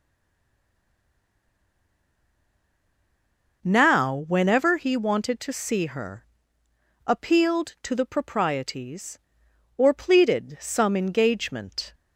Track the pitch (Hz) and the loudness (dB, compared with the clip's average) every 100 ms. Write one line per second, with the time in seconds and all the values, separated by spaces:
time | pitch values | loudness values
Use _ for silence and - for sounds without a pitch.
0 | _ _ _ _ _ _ _ _ _ _ | _ _ _ _ _ _ _ _ _ _
1 | _ _ _ _ _ _ _ _ _ _ | _ _ _ _ _ _ _ _ _ _
2 | _ _ _ _ _ _ _ _ _ _ | _ _ _ _ _ _ _ _ _ _
3 | _ _ _ _ _ _ 180 214 302 226 | _ _ _ _ _ _ 0 4 6 4
4 | 131 135 156 180 185 240 330 349 262 254 | 2 -2 -2 2 2 2 2 0 -2 -2
5 | 214 208 214 240 - 262 - 214 160 131 | 0 -2 -2 -6 -8 -10 -4 -2 -2 -6
6 | 98 104 _ _ _ _ _ _ _ _ | -10 -12 _ _ _ _ _ _ _ _
7 | - 240 - 339 330 339 320 - - 240 | -4 -4 2 2 2 0 -4 -12 -8 -4
8 | 262 302 - 226 170 139 131 131 123 165 | -2 -4 -4 -2 0 -2 -6 -10 -12 -14
9 | - - _ _ _ _ _ - 269 285 | -16 -18 _ _ _ _ _ 2 2 2
10 | - 359 302 131 123 147 - - 208 196 | 4 6 6 2 -4 -16 -6 0 2 2
11 | 185 185 226 233 - 123 98 - - _ | 0 2 2 0 -6 -8 -10 -12 -12 _
12 | _ | _